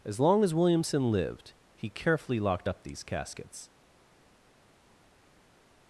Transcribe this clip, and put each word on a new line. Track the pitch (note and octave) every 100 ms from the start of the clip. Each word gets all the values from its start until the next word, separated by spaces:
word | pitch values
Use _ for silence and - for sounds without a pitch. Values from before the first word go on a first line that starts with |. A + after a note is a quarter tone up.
As | - G#2
long | D3 G#3
as | G3+
Williamson | D#3+ F3 E3 D#3+ D3+ B2
lived, | G#2 C2+ A#1+ - _ _
he | _ A2
carefully | - E3+ D#3+ - A#2+
locked | G2+ F2+ -
up | -
these | - C#2
caskets. | - E2 D2 - - - - _ _ _ _ _ _ _ _ _ _ _ _ _ _ _ _ _ _ _ _ _